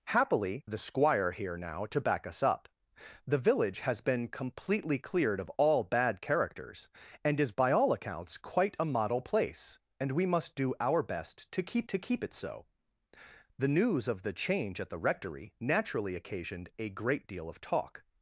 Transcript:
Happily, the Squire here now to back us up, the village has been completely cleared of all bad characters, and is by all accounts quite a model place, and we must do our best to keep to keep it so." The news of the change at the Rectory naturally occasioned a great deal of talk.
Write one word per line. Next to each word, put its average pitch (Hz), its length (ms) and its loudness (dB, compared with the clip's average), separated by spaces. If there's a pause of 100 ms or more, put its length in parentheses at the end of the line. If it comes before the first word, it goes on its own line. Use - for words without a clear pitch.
Happily, 139 600 2
the 107 80 -4
Squire 127 540 2
here 90 260 -6
now 87 300 -6
to 147 120 -2
back 98 280 0
us 90 160 -4
up, 120 260 2 (560)
the 135 140 2
village 123 400 2
has 120 200 -2
been 123 280 0
completely 147 720 -2
cleared 120 400 0
of 90 180 -6
all 147 260 4
bad 117 380 2
characters, - 680 -2 (360)
and 147 160 4
is 131 100 2
by 127 200 4
all 220 200 6
accounts 95 460 -4
quite - 420 0
a 160 60 2
model 123 380 0
place, - 560 -2 (200)
and 135 120 0
we 175 160 2
must 175 280 0
do 131 240 0
our 143 220 2
best - 500 -6
to 185 120 -2
keep 233 260 -4
to 190 120 -2
keep 240 240 -2
it - 100 -6
so." 55 320 -8 (920)
The 139 180 2
news 175 320 2
of 98 160 -2
the 104 80 -2
change 113 480 -2
at 95 100 -6
the 87 100 -6
Rectory 92 600 -2
naturally 120 560 -2
occasioned 90 540 -8 (100)
a 110 100 -6
great 110 380 -2
deal 85 220 -8
of 80 100 -14
talk. - 460 -4 (160)